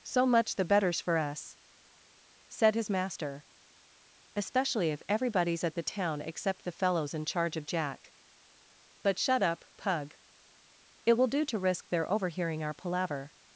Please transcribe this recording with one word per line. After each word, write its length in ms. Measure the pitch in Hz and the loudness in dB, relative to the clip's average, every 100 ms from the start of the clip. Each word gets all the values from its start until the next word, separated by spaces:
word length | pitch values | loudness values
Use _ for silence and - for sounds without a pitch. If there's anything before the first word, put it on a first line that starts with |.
"So 220 | - 247 | 0 2
much 300 | 262 240 226 | 4 4 2
the 100 | - | -2
betters 340 | 170 202 190 170 | 4 4 4 0
for 180 | - 165 | 0 0
us," 400 | 147 151 - - - - - - - - - - - | 0 -6 -12 -20 -20 -20 -20 -20 -20 -20 -20 -20 -18
said 260 | - 220 | 2 2
his 140 | 214 214 | 2 -2
master; 560 | 190 185 - 147 139 - - - - - - - - - | -2 -2 -4 -8 -8 -16 -20 -20 -20 -20 -20 -20 -20 -8
"especially 560 | - 202 254 269 226 165 | -6 -2 -2 0 0 0
if 120 | 147 - | -2 -2
everybody's 560 | 214 247 196 175 170 | -2 0 0 0 0
at 120 | 170 | -2
the 80 | 170 | -4
town 380 | 160 208 175 147 | -6 -4 -4 -4
except 440 | 156 - 202 190 | -6 -4 -4 -4
the 60 | 180 | -8
fellows 420 | - 185 175 147 | -2 0 0 -2
in 120 | 156 | -4
charge 320 | 151 180 170 160 | -4 -2 -2 -4
of 80 | |
Jack. 480 | 147 170 147 131 - - - - - - - - - - | -4 -4 -4 -8 -16 -20 -20 -20 -20 -20 -20 -20 -20 -2
But 160 | 202 196 | -2 0
shut 240 | - 254 | 0 2
up, 220 | 185 170 - - | 2 0 -10 -6
Pug; 380 | 208 165 147 - - - - - - - - - | -2 -2 -4 -12 -20 -20 -20 -20 -20 -20 -20 -2
it 80 | - | 2
will 140 | 233 254 | 4 4
do 180 | 277 | 2
to 140 | 311 202 | 0 0
risk 300 | 185 180 - | 0 0 -2
their 200 | 170 156 | -2 0
overhearing 540 | 208 185 160 170 156 | 0 0 -2 -2 -2
our 100 | 151 | -4
palaver." 600 | 151 175 180 185 143 143 - - | -4 -4 -2 -2 -4 -8 -16 -20